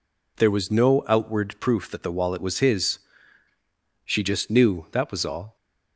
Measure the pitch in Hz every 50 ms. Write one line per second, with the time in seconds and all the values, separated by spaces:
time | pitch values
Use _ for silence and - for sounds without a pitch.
0 | _ _ _ _ _ _ _ - 113 107 101 104 92 - 107 110 120 131 135 131
1 | - - 110 110 110 110 110 107 104 101 - _ - 127 120 98 - - - 85
2 | - 90 87 90 90 90 92 87 85 95 - - 135 135 110 95 - - - -
3 | _ _ _ _ _ _ _ _ _ _ _ _ _ _ _ _ _ _ _ _
4 | _ - - 107 98 95 98 - - - 107 123 127 107 92 85 80 _ - 123
5 | 139 - - 87 - 78 71 85 95 107 _ _ _ _ _ _ _ _ _